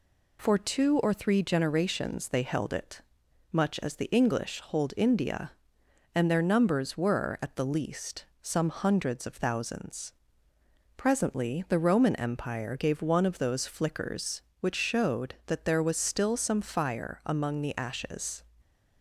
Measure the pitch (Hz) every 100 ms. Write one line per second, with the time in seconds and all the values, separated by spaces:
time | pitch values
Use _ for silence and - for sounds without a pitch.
0 | _ _ _ _ - 202 - - 277 294
1 | 214 202 - 196 185 170 160 156 185 -
2 | - - - 127 127 - 104 90 - -
3 | _ _ _ _ _ 165 151 - 147 -
4 | - 233 247 143 - - - 156 143 -
5 | 240 220 127 - - _ _ _ _ _
6 | _ 170 170 165 170 220 220 143 135 -
7 | 190 175 127 - 147 - 135 156 135 143
8 | - - - _ - 175 165 - 196 196
9 | 139 123 117 - 127 117 117 - - -
10 | - _ _ _ _ _ _ _ _ -
11 | 262 269 160 - 120 143 - 170 170 202
12 | 254 - 120 120 123 117 110 127 156 151
13 | 160 170 190 175 127 131 - - 156 -
14 | - - - - _ _ 190 - - 233
15 | 202 117 127 - - 160 - 160 160 160
16 | - - 208 233 - 214 - - 143 117
17 | - - - 156 147 147 147 - 123 -
18 | - - - - - _ _ _ _ _